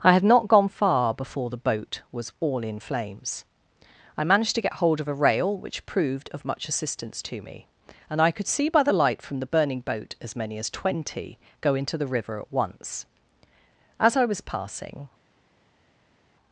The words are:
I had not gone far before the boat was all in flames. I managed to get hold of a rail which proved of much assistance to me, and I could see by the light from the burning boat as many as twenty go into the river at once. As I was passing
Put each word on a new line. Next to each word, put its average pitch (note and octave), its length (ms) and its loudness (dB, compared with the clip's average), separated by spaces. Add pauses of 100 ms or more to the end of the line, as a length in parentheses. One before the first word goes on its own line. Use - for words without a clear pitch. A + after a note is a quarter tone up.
I F3+ 100 8
had F#3 100 6
not A3 240 6
gone G3+ 220 6
far B2+ 440 2
before B2 380 -4
the A#2+ 80 -6
boat A2 520 -2
was A#2+ 300 -8
all C3 240 0
in G#2+ 160 -6
flames. G#2+ 640 -8 (720)
I D3+ 80 -2
managed G3+ 320 2
to A3 60 0
get - 120 -2
hold D#3+ 260 2
of D3 100 -4
a D3 60 -4
rail C#3+ 420 2
which - 300 -10
proved C#3 480 -2
of D3 100 -10
much - 240 -6
assistance - 540 -6
to A2+ 180 -8
me, - 260 -14 (440)
and D#3 100 0
I E3 100 6
could G3 160 -6
see C#4+ 220 0
by D#4+ 140 4
the B3 100 4
light D3 300 2
from C3+ 180 -6
the C3 60 -4
burning C#3+ 340 0
boat A#2 400 -6
as - 160 -10
many A2 220 -6
as A2 120 -6
twenty - 680 -4 (240)
go C#3 120 2
into C3+ 220 -2
the D3 100 -2
river A#2 320 -2
at - 140 -10
once. - 540 -4 (920)
As A3+ 180 4
I B3+ 100 6
was G#3+ 160 -2
passing - 680 -8 (1400)